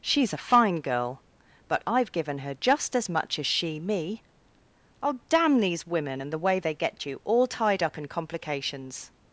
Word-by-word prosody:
She's 265 -8 +2
a - - -3
fine 225 -9 +5
girl, 125 -1 -3 0.4
but - - -1
I've 240 -1 +1
given 150 -4 -3
her 140 +1 -7
just 265 - +2
as 240 -4 +1
much 160 -3 -1
as 145 - -1
she 160 -3 +1
me.... 195 +3 -4 0.8
Oh, 285 -3 -1
damn 325 -5 +6
these 175 -5 0
women 145 -6 -3
and 140 +3 -8
the 160 - -2
way 190 +2 +2
they 160 -3 -2
get 150 - -3
you 140 -1 -8
all 240 +4 +4
tied 210 -6 +1
up 160 - -1
in 150 -1 -8
complications!" 145 -5 -6
170 Hz, 185 wpm, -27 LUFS, 145-225 Hz, 0.8 s, damn